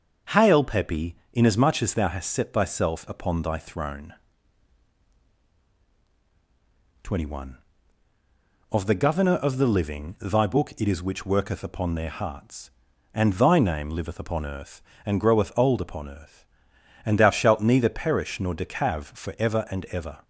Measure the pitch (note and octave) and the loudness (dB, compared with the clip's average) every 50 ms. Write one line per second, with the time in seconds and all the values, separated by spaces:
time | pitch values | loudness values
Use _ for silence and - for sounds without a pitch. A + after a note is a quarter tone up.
0 | _ _ _ _ _ - - G3 A3+ G#3+ E3+ D3 C3 - - G#2 F2 - E2+ D#2 | _ _ _ _ _ 0 4 6 8 8 8 6 4 2 0 -2 -2 0 -2 -4
1 | E2 E2+ - _ _ _ _ A#2+ A#2 A#2 F#2+ G#2+ C3 D#3 D#3 - A#2 - - A#2 | -4 -6 -8 _ _ _ _ 4 4 4 6 4 2 2 2 0 -4 -2 0 0
2 | G#2 F2 E2 F#2+ - - - - A2+ - - A2 F#2+ - - - G2+ E2 E2 - | 0 0 -2 -4 -8 -6 -4 -4 -4 -2 0 0 0 0 -2 -2 -2 -2 -2 -4
3 | - - - - - F#2 E2+ E2 D#2 D#2+ D#2+ D#2 - - - F2 D#2 D2 C#2+ C#2+ | -10 -14 -14 -6 -4 -2 -2 -2 -2 -2 -4 -6 -8 -10 -8 -8 -6 -6 -8 -10
4 | D2+ F2 - _ _ _ _ _ _ _ _ _ _ _ _ _ _ _ _ _ | -14 -18 -20 _ _ _ _ _ _ _ _ _ _ _ _ _ _ _ _ _
5 | _ _ _ _ _ _ _ _ _ _ _ _ _ _ _ _ _ _ _ _ | _ _ _ _ _ _ _ _ _ _ _ _ _ _ _ _ _ _ _ _
6 | _ _ _ _ _ _ _ _ _ _ _ _ _ _ _ _ _ _ _ _ | _ _ _ _ _ _ _ _ _ _ _ _ _ _ _ _ _ _ _ _
7 | - - A2 F2 D#2 C#2+ C#2+ C#2 C2+ C2+ B1+ - _ _ _ _ _ _ _ _ | -6 -4 -4 -4 -4 -4 -8 -10 -10 -12 -16 -20 _ _ _ _ _ _ _ _
8 | _ _ _ _ _ _ _ _ _ _ _ _ _ _ - G#2+ F#2+ G#2 G#2 F#2 | _ _ _ _ _ _ _ _ _ _ _ _ _ _ -4 -2 0 0 0 2
9 | C#3 C#3+ D#3 F3+ F#3+ F#3 F3+ - - C#3+ C3 C3 C#3 B2 G#2 F#2 E2 D2+ D2 D2 | 2 0 2 2 2 2 2 0 0 -2 0 0 0 2 2 2 0 -2 -6 -10
10 | D2 D#2+ G2+ _ - F#2+ F#2 G#2+ G#2+ G#2 B2 C#3 D3 - - - A2+ G2+ F#2+ E2 | -10 -12 -12 _ -6 0 2 2 2 2 0 0 -2 -2 -6 -2 0 0 0 -2
11 | F2+ F#2+ F#2 - - F#2+ G2 G2 G2 - G2+ - - - - - F2+ F2 E2 D#2+ | -2 -6 -6 -6 -4 0 0 0 0 -2 -8 -8 -8 -10 -6 -4 -4 -2 -2 -4
12 | D#2+ D#2+ - - G#2 E2 C#2 - - - - - - - _ _ _ _ _ _ | -4 -6 -6 -6 -8 -8 -8 -12 -18 -18 -18 -18 -18 -20 _ _ _ _ _ _
13 | _ _ - A2 A2 G#2+ F#2 F#2 B2 D3+ F3+ E3+ A#2 F#2 D#2 D2+ D2 D2+ D#2+ E2+ | _ _ -2 0 2 2 4 4 4 6 6 4 4 2 0 -4 -6 -6 -6 -6
14 | D#2+ D#2+ E2 - D2+ - F2 D#2+ D2+ D2 C#2+ C#2 C#2+ - - - - _ - - | -6 -6 -8 -10 -8 -6 -4 -4 -4 -6 -8 -10 -12 -16 -20 -20 -20 _ -20 -12
15 | - G#2+ G2+ F#2+ G#2+ A2 A#2 G#2+ G2 - - - B2 C#3 B2 G2+ F2 - - D#2+ | -4 -2 -2 2 4 4 4 4 2 0 0 0 2 2 2 -2 -4 -8 -8 -12
16 | D2 C#2+ C#2 D2 D2 - - - _ _ _ _ _ _ _ _ _ _ - - | -12 -12 -14 -18 -20 -20 -20 -20 _ _ _ _ _ _ _ _ _ _ -20 -10
17 | - A2+ G#2 G2+ A2 G2+ - - - A#2 G#2+ - G#2 A2+ B2 C3 A#2 G#2+ - - | -4 -2 4 6 6 6 6 6 4 4 4 4 4 4 4 4 4 2 0 -2
18 | - D#3+ C#3+ G2 F2+ - - - G2 F2+ E2+ D#2+ F#2 - - - C#3+ B2 F2 D2+ | -4 -2 -2 -2 -2 -4 -6 -4 -4 -4 -2 -4 -6 -8 -4 -2 -2 0 0 -2
19 | C#2+ - - - - G2+ - - A2 A#2 G#2 A2 - - F#2+ F#2+ F2 - - F2+ | -6 -10 -16 -12 -12 -12 -4 -2 -2 0 0 -2 -2 -2 -6 -8 -6 -6 -6 -6
20 | D#2+ D#2 C#2+ - _ | -6 -8 -12 -14 _